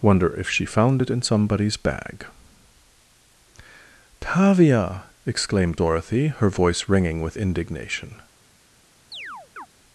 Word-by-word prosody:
"Wonder 95 -6 +4
if - - -6
she - - +1
found 130 +4 +2
it 130 +1 -1
in 125 -1 -2
somebody's 105 -2 +1
bag?" - - -6 2.0
"Tavia!" 155 - +3 0.2
exclaimed 90 -5 -1
Dorothy, 90 - -1
her 110 -9 0
voice 90 -1 0
ringing 85 -5 0
with 80 +5 -8
indignation. 90 -5 -6
105 Hz, 95 wpm, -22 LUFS, 90-120 Hz, 2.0 s, Wonder